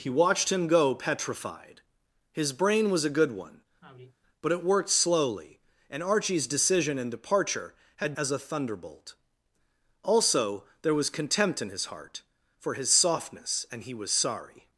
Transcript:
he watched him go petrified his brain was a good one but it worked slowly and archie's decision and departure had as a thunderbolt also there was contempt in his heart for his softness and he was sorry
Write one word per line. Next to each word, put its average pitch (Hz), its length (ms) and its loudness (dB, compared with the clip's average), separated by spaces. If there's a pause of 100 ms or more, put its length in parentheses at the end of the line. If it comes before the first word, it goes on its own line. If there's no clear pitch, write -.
he 139 80 -6
watched 170 420 4
him 185 140 0
go 151 300 6
petrified - 840 -6 (520)
his 143 200 -2
brain 208 360 2
was 170 160 2
a 147 120 0
good 151 160 4
one 90 280 -12 (800)
but 151 100 0
it 175 120 -2
worked 190 280 2
slowly 131 680 0 (320)
and 147 140 -8
archie's 190 420 0
decision 147 540 0
and 120 100 -4
departure 117 640 -2 (220)
had 147 200 -4
as 143 140 -2
a 139 80 0
thunderbolt 107 760 -8 (880)
also 135 580 2 (200)
there 156 120 2
was 147 160 0
contempt 175 500 -2
in 107 100 -6
his 98 160 -8
heart 76 360 -16 (380)
for 139 140 -6
his 131 180 -2
softness - 800 0
and 117 100 -10
he 127 120 -12
was 104 180 -6
sorry 101 560 -4 (100)